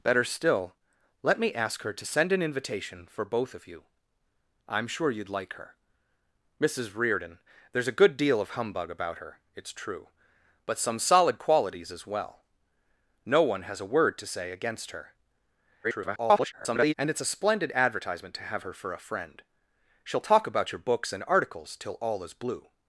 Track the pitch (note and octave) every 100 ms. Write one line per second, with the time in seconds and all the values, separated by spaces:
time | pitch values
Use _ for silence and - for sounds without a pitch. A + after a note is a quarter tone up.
0 | - B2 A#2+ - E3 A2 F2+ _ _ _
1 | _ _ - F#3 A2+ A#2 A2 - A2 G2+
2 | - D3 F3 F#3+ D#3+ C3+ - G#2 - F2+
3 | F2 - G2+ A#2 C3 - - E2 _ _
4 | _ _ _ _ _ _ - G#2+ A#2 -
5 | D#3+ A2 G2 G2 F#2+ - - _ _ _
6 | _ _ _ _ _ _ D3 C3+ A2+ G#2
7 | A#2 G2 E2+ E2+ _ - - B2+ B2 A2+
8 | G3 C3+ C#3+ A2+ G2 - A2+ F#2 E2+ E2+
9 | E2+ E2 D#2 - _ - - - - F2
10 | - _ _ _ _ _ - A2+ A#2+ A2+
11 | - F3+ E3+ - - D#3 G2 F2+ E2+ F2
12 | - G#2 F2+ - _ _ _ _ _ _
13 | _ _ - D3 D3 F#2+ G2 G2 G2 C#3+
14 | C3+ - G2+ G2+ F2+ F#2 A#2 A2+ - E2+
15 | - _ _ _ _ _ _ _ - A2+
16 | G2 G2+ A2+ G#3 - - B2+ A2+ D3 D3+
17 | D3 D3+ C3+ - G3 G#3+ D3+ B2+ B2+ G#2
18 | G2+ F2 F#2 - F#2 G#2 F#2+ F2+ G2 F2
19 | - G#2+ E2 - _ _ _ _ _ _
20 | - C3 - G#3+ D#3+ G#2+ F#2+ F#2 G#2+ A#2+
21 | - G2 G2+ F#3 C#3+ E2+ D#2 - G#2+ -
22 | A#2 G#2 F2 - B2 F2 - _